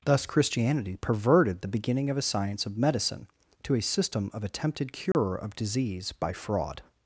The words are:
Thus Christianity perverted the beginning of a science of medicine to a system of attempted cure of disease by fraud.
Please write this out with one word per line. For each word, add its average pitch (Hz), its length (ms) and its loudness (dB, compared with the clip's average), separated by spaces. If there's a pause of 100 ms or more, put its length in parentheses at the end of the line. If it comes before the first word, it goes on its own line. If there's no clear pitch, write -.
Thus 143 220 4
Christianity 123 760 0
perverted 113 600 4
the 95 80 -6
beginning 123 400 0
of 135 80 -2
a 139 60 -2
science 101 440 -2
of 101 120 -6
medicine 127 480 0 (380)
to 139 100 2
a 113 80 2
system - 480 -2
of 107 120 -8
attempted 143 500 -4
cure 98 420 0
of 104 200 -8
disease 104 580 -2
by 90 200 -4
fraud. 85 500 -4 (220)